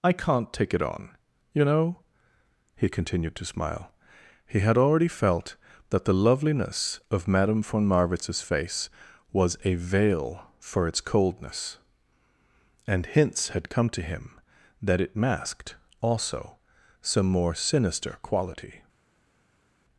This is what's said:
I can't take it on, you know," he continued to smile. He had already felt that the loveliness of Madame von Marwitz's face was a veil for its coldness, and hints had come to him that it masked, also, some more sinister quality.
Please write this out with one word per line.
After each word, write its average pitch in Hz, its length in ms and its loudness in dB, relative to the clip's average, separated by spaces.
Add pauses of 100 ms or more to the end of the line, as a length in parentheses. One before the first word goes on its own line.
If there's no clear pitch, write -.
I 180 100 4
can't 127 380 0
take - 220 0
it 87 80 2
on, - 340 -6 (380)
you 147 100 4
know," 156 360 2 (760)
he 95 120 2
continued 85 480 -2
to 87 80 -10
smile. 80 460 -6 (560)
He 104 140 0
had 113 180 4
already 160 300 4
felt - 480 0 (320)
that - 160 0
the 98 100 4
loveliness 131 840 2 (100)
of 95 160 0
Madame 104 380 2
von 107 220 0
Marwitz's 90 540 0
face - 480 -4 (440)
was 90 320 2
a 92 100 2
veil 90 640 0 (200)
for 90 260 -2
its - 140 -4
coldness, - 760 -2 (1080)
and 92 200 0
hints - 420 2
had - 260 -6
come 120 160 2
to 90 120 -8
him - 360 -10 (420)
that 95 200 2
it - 160 -4
masked, - 580 -4 (260)
also, - 580 -4 (420)
some 98 260 0
more 87 280 2
sinister - 680 -2
quality. - 600 -6 (1160)